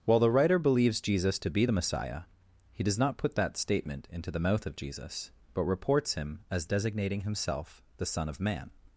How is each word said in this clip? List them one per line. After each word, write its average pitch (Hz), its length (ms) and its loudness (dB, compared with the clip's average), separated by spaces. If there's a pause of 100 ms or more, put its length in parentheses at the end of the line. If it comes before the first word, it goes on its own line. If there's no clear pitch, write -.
While 113 140 6
the 117 120 6
writer 156 260 4
believes 123 420 4
Jesus 95 400 0
to 87 120 -2
be 104 160 4
the 123 80 0
Messiah, 65 480 -2 (500)
he - 140 -4
does 101 120 2
not 131 200 0
put - 180 -4
that 92 220 -2
statement 73 540 -4
into 85 180 -6
the 80 80 -4
mouth 95 260 2
of 73 120 -6
Jesus, - 560 -10 (220)
but 90 100 0
reports 113 500 0
him 76 280 -6 (100)
as 87 140 -2
designating 101 560 -2
himself 95 600 -6 (160)
the 92 80 -4
Son 78 220 -2
of 73 120 -6
Man. 92 300 -4 (280)